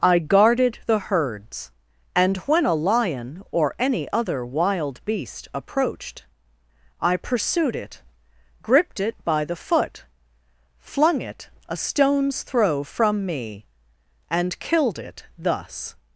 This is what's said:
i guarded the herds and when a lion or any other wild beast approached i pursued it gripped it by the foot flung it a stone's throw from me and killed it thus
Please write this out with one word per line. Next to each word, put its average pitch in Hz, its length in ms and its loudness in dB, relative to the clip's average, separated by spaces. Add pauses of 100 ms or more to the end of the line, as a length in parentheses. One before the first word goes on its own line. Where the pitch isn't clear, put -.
i 180 140 6
guarded 220 680 4
the 220 120 2
herds 131 720 -4 (420)
and 185 220 2 (100)
when 311 180 2
a 180 100 2
lion 165 760 -2
or 151 300 0
any 240 320 0
other 175 320 -2
wild 151 600 -2
beast 202 480 -6
approached - 720 -6 (760)
i 180 160 2
pursued 254 580 -2
it 107 280 -10 (600)
gripped 269 380 2
it 214 240 -2
by 156 180 2
the 170 140 -4
foot - 480 -2 (760)
flung 302 420 0
it 107 280 -10 (180)
a - 80 -4
stone's 277 680 0
throw 165 420 0
from 214 400 0
me 117 420 -6 (640)
and 175 300 0
killed 285 380 0
it - 260 -12 (100)
thus - 600 -4 (200)